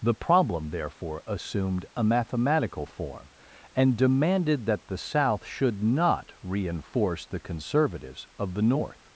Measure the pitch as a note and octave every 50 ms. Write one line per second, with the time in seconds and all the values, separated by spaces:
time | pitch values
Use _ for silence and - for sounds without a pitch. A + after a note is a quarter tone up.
0 | - A#2 A2+ - - - E3+ F#3 E3+ A2+ F#2 D#2+ D#2 D2+ E2 E2+ D#2 D2+ - -
1 | F2+ D#2+ D#2 - - - G#2 F#2+ - - - G2+ F#2+ F#2+ F#2 F#2 - - _ A#2+
2 | A2+ G#2+ A#2 A#2+ A#2 - - A#2 A#2+ C#3 D#3 D#3+ B2 - - - D2 - - -
3 | E2+ C#2+ B1+ - - - - - - - - - - - - C3 C3+ C3+ B2 G#2
4 | B2+ C3 C3 C3+ D3 E3+ F#3+ F#3+ F3 D3+ D3+ C3+ A2 G#2+ G#2+ G2+ _ - F#2+ -
5 | - - - D3+ C#3+ B2+ A2 G2+ - - - - C3+ B2 G#2+ G2 G#2 A2 B2 D3+
6 | E3+ E3+ G#2+ C#2 - - - - - F2+ F#2+ G2+ F#2+ F2 E2+ E2 - - - B2+
7 | G#2+ F#2 E2+ - - - - F2 - - E2+ D#2+ - - - D3 D#3 A#2+ F2 D2+
8 | C#2 C2 C2 - - - _ - G#2 F#2+ F2+ G#2 G#2+ A#2 C3 D3+ G#2+ - - -
9 | - - _